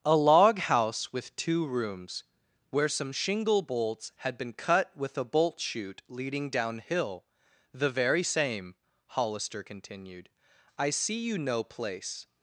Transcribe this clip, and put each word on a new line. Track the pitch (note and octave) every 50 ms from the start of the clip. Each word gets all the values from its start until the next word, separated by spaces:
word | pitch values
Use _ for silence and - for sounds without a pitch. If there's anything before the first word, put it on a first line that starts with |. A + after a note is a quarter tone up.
| _
"A | D3+ D#3+
log | D#3 D3 D3 D3+ E3+ G3 A3 A3
house | G3 - - D3+ A#2+ A2+ - - - - - -
with | B2+ - - _
two | - - E3 E3 E3+ D#3+
rooms, | C#3+ B2+ B2 A2+ G#2 G2 F#2 F2+ - - - - _ _ _ _ _ _ _ _ _
where | - C#3+ D3+ D3+
some | - - D3 C3+
shingle | C3+ - - - G3+ A3 A3 G#3+ G#3+ G3+
bolts | E3 C3+ B2+ A#2+ A2+ A2 A2 _ - - _
had | _ - C3 B2
been | A#2 B2+ A#2+
cut | A2 - - - E3+ F#3+ F#3 - _
with | D3 C#3 C3 _
a | C#3+ B2+
bolt | A2+ - D#3 E3 E3+ - -
chute | - - - A#2+ G2+ F#2+ G2 - _
leading | _ B2+ B2 C3 C3+ C#3 C#3+ C#3+ C#3
downhill?" | B2+ B2+ A2+ A2+ A2+ A2+ - - E3+ F3+ D3 G#2 F#2+ F2+ _ _ _ _ _ _ _ _ _ _
"The | - B2+ C#3+ C#3
very | B2 C3 B2 B2+ D3 F3
same," | F3+ - - D#3+ D3 C3 A2+ G2+ F#2 F2+ - _ _ _ _ _ _
Hollister | _ - C3+ B2 A2 G#2+ G#2 - - - G#2
continued. | G2 - G#2+ G2 - - G#2 G2 F#2+ F#2+ F#2 F2+ F#2 - _ _ _ _ _ _ _ _ _
"I | - C#3+ D3
see | D3 - - - G#3+ A#3
you | A#3 A#3 A3 F3
know | D3 C3 A#2+ A#2
place. | A2 _ - - A#2 G#2 F#2 F#2+ - - - - - _ _ _